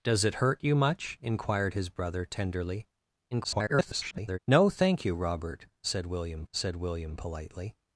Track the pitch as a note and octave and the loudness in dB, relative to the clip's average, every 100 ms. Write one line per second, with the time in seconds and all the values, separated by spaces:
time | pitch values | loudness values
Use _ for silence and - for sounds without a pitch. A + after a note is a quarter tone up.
0 | A#2+ A2 G#2 - B2+ - D3 D3 C#3 E3+ | 2 4 4 2 0 2 2 4 4 0
1 | - - A#2 A2 - G2+ G2 F#2+ F2+ - | -8 -8 -4 -2 0 0 0 0 -4 -4
2 | F2 F2+ F2 - F#2+ F2+ F2 G2 - _ | -4 -4 -4 -2 -2 -2 -2 -6 -8 _
3 | _ _ _ A#2+ - - G#2+ C3+ - - | _ _ _ -4 0 0 2 2 2 -6
4 | - - A2+ F#2 - C#3+ G3+ - F#3 F#3 | -6 -8 -6 -4 4 6 6 4 2 2
5 | G2+ E2+ F2 E2+ E2 - - _ - G2 | 0 0 0 -2 -6 -10 -14 _ -4 -4
6 | F2 F2 E2+ D#2+ D#2+ - G2 F2 F2 E2+ | -4 -4 -4 -6 -6 -4 -4 -2 -4 -4
7 | D#2+ D#2 F2 D#2+ D#2 - G2+ - _ | -6 -6 -6 -6 -8 -8 -10 -10 _